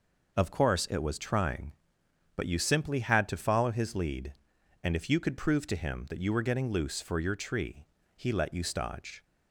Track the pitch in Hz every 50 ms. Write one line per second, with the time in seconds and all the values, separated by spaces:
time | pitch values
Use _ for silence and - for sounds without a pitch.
0 | _ _ _ _ _ _ _ 98 92 - - - 139 123 98 - - - 104 80
1 | 76 76 73 - - - - 107 92 73 62 - 69 71 - _ _ _ _ _
2 | _ _ _ _ _ _ _ - - 95 87 82 - - 147 156 156 156 143 135
3 | 113 - 117 107 104 - - - - - 107 113 120 123 104 120 113 107 - 98
4 | 87 76 67 65 65 67 - _ _ _ _ _ _ _ _ _ - 90 82 82
5 | - - 143 165 - 156 135 - - 160 151 147 143 - 107 78 87 73 64 62
6 | 64 - 85 - 90 101 107 117 113 127 123 131 131 120 104 90 76 69 - -
7 | - - 87 82 80 92 104 - - - - 117 78 57 57 73 - _ _ _
8 | _ _ _ _ - 123 113 92 76 - - 87 85 - - - 62 58 - -
9 | - - - - _ _ _ _ _ _